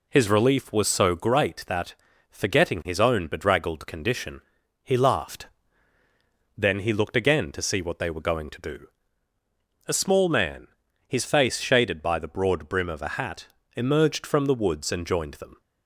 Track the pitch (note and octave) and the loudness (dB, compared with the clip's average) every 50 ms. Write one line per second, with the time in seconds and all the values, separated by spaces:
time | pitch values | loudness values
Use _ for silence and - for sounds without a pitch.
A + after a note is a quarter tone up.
0 | _ _ - D3 A#2 F#2+ G#2 G#2+ A2+ C3 C#3 C3 - - - G#2+ G2 - - - | _ _ 4 4 4 6 4 4 6 4 2 2 -2 -2 0 0 0 0 2 2
1 | A2 F#2 F2+ E2 - A2+ B2 D3 C#3+ F2+ - - - - F#2 F2 F2 - - _ | 2 2 2 0 0 0 2 2 0 -2 -4 -10 -8 -6 -4 -4 -4 -8 -12 _
2 | _ _ _ _ _ _ _ - - G#2 - C#3 F3 - - F2 - F2 F2 E2 | _ _ _ _ _ _ _ -6 -4 0 2 2 2 2 0 -8 -6 -6 0 2
3 | G#2+ B2+ B2 G2+ E2+ D2 - D#2+ - G2 F#2+ F2 D#2 F2 E2 D2+ - - - E2 | 2 2 2 0 -2 -4 -8 0 2 2 2 2 0 -4 -6 -6 -10 -14 -12 -6
4 | D2+ A2+ B2+ - - - C#2 C#2 _ _ _ _ _ _ _ _ _ - C3 A#2+ | -4 -4 -4 -4 -8 -12 -14 -16 _ _ _ _ _ _ _ _ _ -2 0 2
5 | C3 C3+ A2 D#2+ C2+ - - - - - _ _ _ _ _ _ _ _ _ _ | 4 2 2 0 -4 -8 -14 -18 -18 -20 _ _ _ _ _ _ _ _ _ _
6 | _ _ _ _ _ _ _ _ _ _ _ - G#2 G2+ F#2+ G2+ F#2+ A#2 G#2+ G2+ | _ _ _ _ _ _ _ _ _ _ _ 0 0 0 0 0 -2 -2 0 0
7 | G#2+ - - A#2+ G#2+ C#3 D3+ D3+ F#2+ C#2+ - - E2+ - - G2 E2 E2+ E2 _ | -2 0 0 0 2 2 2 2 0 -4 -8 -6 -6 -4 -4 -2 -4 -4 -6 _
8 | F2+ E2+ D#2 D#2+ D#2 F2 E2 D#2+ D#2 C#2+ - - - D#2+ C#2 B1 - _ _ _ | -6 -6 -6 -4 -2 -2 -2 -2 -4 -10 -12 -12 -10 -10 -12 -12 -16 _ _ _
9 | _ _ _ _ _ _ _ _ _ _ _ _ _ _ _ _ _ - D3+ - | _ _ _ _ _ _ _ _ _ _ _ _ _ _ _ _ _ -4 -4 -2
10 | - F#3+ F#3+ G3 F#3+ F3 D3+ A#2 F#2 D2+ C#2 B1+ B1 _ _ _ _ _ _ _ | 0 2 2 2 4 2 2 2 0 0 -4 -10 -18 _ _ _ _ _ _ _
11 | _ _ - B2 - - - D3+ C3+ A2+ - - - - C3+ B2 B2 G2+ F2 D#2 | _ _ -4 -4 -2 2 2 2 2 2 0 -4 0 2 4 4 4 2 -2 -4
12 | - E2 E2+ E2 D#2+ D#2 - F#2+ F#2+ F#2+ F2+ D#2+ D2+ - F#2+ F#2 F2+ F2 D#2+ D2 | -2 -2 -2 -2 -4 -6 -4 0 0 2 0 0 -4 -4 -2 -2 -2 -2 -6 -6
13 | D2+ D2+ - - C3+ G2+ E2 - - _ _ _ _ _ _ - A#2+ C3 C#3+ D3+ | -8 -8 -6 -6 -6 -8 -8 -12 -18 _ _ _ _ _ _ -4 -2 0 2 4
14 | D#3+ D3+ - - - - - D3 C#3 C#3 C3+ A#2 G#2+ F#2 D#2+ D2 D2+ - G2+ F2+ | 2 2 0 -4 -4 0 0 0 2 2 0 2 2 0 0 -2 -4 -6 -4 -4
15 | E2+ - F#2+ E2+ D#2 D2 C#2+ - - - - _ _ _ _ _ _ | -2 -2 -2 -2 -2 -6 -10 -14 -16 -18 -18 _ _ _ _ _ _